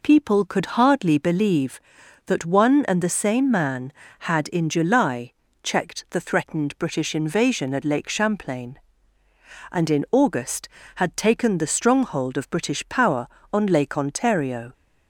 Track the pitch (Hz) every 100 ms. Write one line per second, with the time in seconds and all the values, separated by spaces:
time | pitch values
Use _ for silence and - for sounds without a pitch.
0 | - 302 - 202 190 196 - - 262 -
1 | 180 147 175 175 214 160 131 - _ _
2 | - _ - 190 165 190 233 285 247 180
3 | 175 - 208 233 269 208 143 127 131 _
4 | - _ - 165 151 175 160 165 165 240
5 | 175 123 120 _ _ _ - 185 - -
6 | - 180 - 185 - 160 147 - 151 -
7 | 151 160 156 202 254 226 135 135 147 147
8 | - - 214 208 - 127 123 131 _ _
9 | _ _ _ _ - - - - 160 147
10 | - 247 277 131 117 - - - - -
11 | 180 - 214 233 233 180 156 - 233 269
12 | 247 143 131 135 - 175 - 147 - -
13 | 226 131 120 _ _ 208 208 160 143 151
14 | 139 - 240 196 135 120 120 - _ _